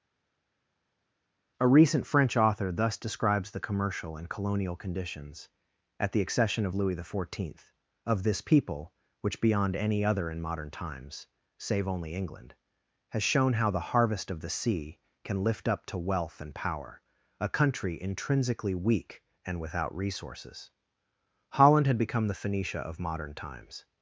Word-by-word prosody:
A 125 - +4
recent 150 +3 +8
French 140 -5 +4
author 110 -4 +3
thus 110 +4 0
describes 105 -3 0
the - - -7
commercial 100 -6 -3
and 85 +3 -11
colonial 100 -3 -2
conditions, 90 -6 -8 0.5
at - - 0
the - - +2
accession 110 -2 +1
of 95 -1 -3
Louis 95 -2 0
the 85 - -8
Fourteenth., 80 - -7 0.3
of 110 -5 +1
this 105 -2 +1
people, 85 - +2 0.3
which - - -2
beyond 100 -4 +2
any 105 -1 0
other 100 -6 +1
in 80 +1 -7
modern 80 -2 -6
times, 70 -5 -10 0.3
save 100 -1 -1
only 85 -3 -4
England, 90 -10 -8 0.5
has 110 - -3
shown 130 +3 +4
how 110 -2 +2
the 90 -3 -3
harvest 110 -5 +2
of 80 -4 -6
the 85 - -8
sea 85 -10 -2 0.3
can 95 -1 -2
lift 110 -3 0
up - - -1
to - - -5
wealth 85 -3 -3
and 75 -2 -11
power - - -6 0.4
a - - -1
country 125 - 0
intrinsically 115 +2 -1
weak 95 +2 -1 0.2
and 90 -2 -5
without 80 0 -4
resources: 95 +1 -7 0.8
"Holland 145 +2 +8
had 130 -5 +3
become 115 -1 0
the 100 - -5
Phoenicia 100 -2 -3
of 80 +1 -9
modern 80 -4 -5
times. 70 -6 -12
95 Hz, 150 wpm, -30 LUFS, 85-110 Hz, 0.8 s, recent